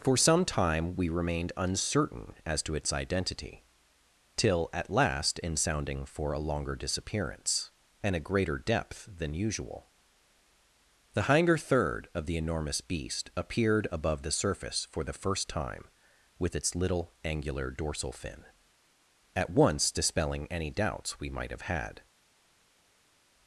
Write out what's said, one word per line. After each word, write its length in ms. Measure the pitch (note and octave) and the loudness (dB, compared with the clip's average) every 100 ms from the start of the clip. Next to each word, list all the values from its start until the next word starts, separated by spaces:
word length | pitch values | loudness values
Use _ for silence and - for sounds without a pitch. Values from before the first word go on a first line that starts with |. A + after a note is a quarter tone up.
For 160 | - C3 | 4 6
some 280 | - E3 | 8 6
time 500 | F3+ - F2 D#2+ E2+ | 4 4 4 4 0
we 140 | F2+ F2 | 0 2
remained 440 | E2+ E2+ E2+ E2+ | 2 2 0 -2
uncertain 760 | - F#2 F#2+ - C#3+ D3+ A#2+ G#2+ - | 0 0 0 2 2 2 -4 -14 -10
as 200 | D#2+ D#2 | -4 -2
to 100 | - | 0
its 180 | D2+ - | -2 -2
identity, 720 | C#2+ C#2 F#2 F2+ F#2 - - _ _ _ _ _ _ _ | -4 -2 -2 -2 -6 -10 -14 _ _ _ _ _ _ _
till 320 | - A2+ F2 E2 | 0 2 2 0
at 160 | F2 - | -4 -2
last 480 | G2+ B2+ C2+ - - | 2 2 2 -2 -2
in 160 | F2 | -2
sounding 520 | D#2 - D2+ C#2 C#2 C#2 | 0 0 0 -2 -4 -6
for 240 | - D2+ | -4 -2
a 80 | D2 | -2
longer 360 | D2+ D2 C#2+ | -2 -2 -4
disappearance 960 | C2+ C2+ - - A2 D2 G1+ - - - _ _ _ | -4 -4 -6 -4 -4 -4 -4 -2 -2 -4 _ _ _
and 140 | G#2 | -2
a 120 | F2 D2 | 0 2
greater 300 | G2 F2 C#2 | 2 2 0
depth 500 | - A2 - - - | 0 0 -2 -14 -16
than 200 | F2+ D#2 | -6 -4
usual, 560 | D#2 G#2+ G2 C2 - - _ _ _ _ _ _ _ _ _ _ _ _ | -2 -2 -2 -6 -10 -16 _ _ _ _ _ _ _ _ _ _ _ _
the 100 | A2 | -2
hinder 320 | G#2 D3 E3+ | 4 6 6
third 520 | D#3+ - C3 E2 A1 - | 4 4 4 4 -2 -6
of 100 | E2+ | -6
the 120 | D#2 E2 | -2 -2
enormous 440 | D#2+ D#2+ D2+ - | 0 -2 -2 -4
beast 480 | - E2+ B1 - - - | -2 -4 -4 -6 -4 -6
appeared 500 | - - A2 G#2+ G2+ | -4 0 4 2 0
above 320 | E2 D#2+ D2 | -2 0 -2
the 80 | D2+ | -2
surface 560 | - G2+ F#2 - - - | 0 0 -2 -4 -6 -4
for 140 | - | -4
the 100 | D2+ | -4
first 340 | - G2 F#2+ - | -4 -2 -2 -2
time 360 | E2+ C2 G1+ - _ _ _ _ _ | -4 -6 -8 -16 _ _ _ _ _
with 160 | F2 | -2
its 180 | E2+ - | 0 -2
little 400 | F2+ F2+ F2 D#2+ _ | 0 2 2 -2 _
angular 460 | D#2+ D2+ C#2+ C2+ C2 | -4 -2 -2 -4 -4
dorsal 440 | B1+ D2+ D2+ C2+ | -2 -4 -2 -6
fin, 320 | - - - - _ _ _ _ _ _ _ _ | -8 -12 -12 -20 _ _ _ _ _ _ _ _
at 160 | F#2+ F#2 | -2 2
once 400 | G2 C#3 D2 - | 6 6 6 0
dispelling 560 | - - - D2+ C#2+ D2 | 2 0 2 0 -2 -4
any 220 | E2+ D#2 | -4 -4
doubts 480 | - G#2 G1+ - - | 0 -2 -2 -8 -8
we 100 | C#2+ | -6
might 220 | C2+ B1 | -6 -6
have 160 | A#1+ - | -8 -4
had." 340 | E2+ G#1+ G1+ _ _ _ _ _ _ _ _ _ _ _ _ _ _ | -4 -4 -12 _ _ _ _ _ _ _ _ _ _ _ _ _ _